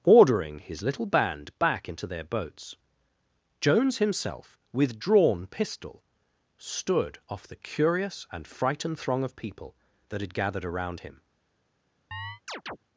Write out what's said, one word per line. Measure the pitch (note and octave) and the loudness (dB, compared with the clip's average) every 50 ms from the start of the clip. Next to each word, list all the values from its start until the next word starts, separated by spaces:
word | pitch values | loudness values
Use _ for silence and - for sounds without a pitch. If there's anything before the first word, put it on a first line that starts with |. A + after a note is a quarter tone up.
| _ | _
Ordering | E3+ G#3+ A#3+ G3 C#3 A#2 G2 D#2 D2+ D2+ D2+ | 10 10 10 10 10 6 0 0 -6 -8 -12
his | - - E2 - | -10 -12 -10 -4
little | G2 B2 - - A3+ | -4 -4 -4 -4 -4
band | G3+ - D3+ A#2 F#2 D#2 D2 D2 - _ _ | 0 2 2 2 0 -4 -8 -12 -16 _ _
back | E3 E3 C3 G2+ - | -2 -2 -2 -4 -6
into | - E2+ - - | -10 -10 -8 -8
their | F2+ F2+ E2 D#2+ | -8 -8 -10 -6
boats, | - - A2 F2 D2 _ - - - - _ _ _ _ _ _ _ _ _ _ _ _ _ _ _ _ _ | -4 -4 -4 -4 -6 _ -16 -18 -18 -18 _ _ _ _ _ _ _ _ _ _ _ _ _ _ _ _ _
Jones | - D3 D3+ A3 C4+ C4+ - - | 0 2 2 4 2 0 0 0
himself | G#3+ G#3+ F#3 - - F#2+ C#2+ B1 - - _ _ _ _ - | 0 0 0 -4 -6 -8 -8 -10 -16 -20 _ _ _ _ -2
with | B2+ C#3+ B2+ A2+ | -2 -2 -2 -2
drawn | A2 - F#3 A3 G#3 F3 C3 G2+ F2 F#2 | -8 0 4 6 6 6 6 2 0 -6
pistol | - - - G#3+ - - - - C#2+ A1+ - _ _ _ _ _ _ _ _ _ _ _ | -12 -4 -4 -4 -4 -4 -14 -14 -16 -16 -18 _ _ _ _ _ _ _ _ _ _ _
stood | _ - - - - - - F#3 D#3 G2 D2 - - _ _ | _ -14 -10 -10 -6 -2 0 2 2 0 -2 -6 -16 _ _
off | G2+ G2 - - | -12 -12 -10 -16
the | - | -18
curious | _ - - - - D3+ E3 E3+ F3+ G3 G3 - - - _ | _ -16 -10 -2 0 2 2 2 0 -4 -6 -8 -12 -14 _
and | - E2 D2+ | -12 -12 -12
frightened | - - - C3 B2+ C#3+ D3 - E3 D#3+ - | -14 -6 -2 0 0 0 -2 -4 -6 -6 -4
throng | - - B2+ C3 C3+ | -2 -2 0 0 0
of | B2+ _ | -4 _
people | - - G#2 - - D#2+ C2 _ _ _ _ _ _ _ _ | -10 -12 -12 -10 -12 -16 -18 _ _ _ _ _ _ _ _
that | G#2+ G2+ | -6 -6
had | G2+ F2+ - | -6 -4 -2
gathered | A2+ G2+ G2+ G2 F#2+ F2 | -2 -2 -2 -2 -4 -6
around | F2 E2+ F2+ F2+ F2+ F2 E2+ | -4 -4 -4 -4 -6 -8 -10
him. | - E2 - _ _ _ _ _ _ _ _ _ _ _ _ _ _ _ _ _ _ _ A#5 A#5+ B5 B5 A#5+ A#5+ _ - - - _ - - - _ _ _ | -12 -16 -18 _ _ _ _ _ _ _ _ _ _ _ _ _ _ _ _ _ _ _ -10 -8 -8 -8 -10 -12 _ -14 -14 -14 _ -16 -16 -16 _ _ _